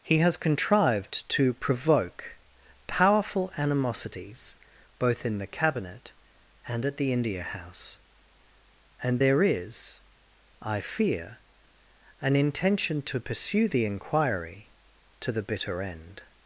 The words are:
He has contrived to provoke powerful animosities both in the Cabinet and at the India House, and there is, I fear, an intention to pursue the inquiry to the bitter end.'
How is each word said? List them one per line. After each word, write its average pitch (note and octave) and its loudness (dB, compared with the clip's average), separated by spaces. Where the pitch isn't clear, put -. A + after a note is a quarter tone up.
He - 4
has E3 4
contrived D3 2
to C3 4
provoke B2+ 0
powerful G3 2
animosities B2+ -2
both B2 0
in A2 0
the G2 -6
Cabinet B2+ -4
and A#2 -2
at C#3 -4
the C3+ 0
India A2+ -2
House, - -10
and B2 2
there C#3 4
is, A2+ -2
I G#2+ -2
fear, A2 -2
an C#3 4
intention D3+ 2
to - -4
pursue G3+ 0
the B2 2
inquiry G2+ -2
to - -4
the A2 -2
bitter F#2+ -4
end.' F2 -10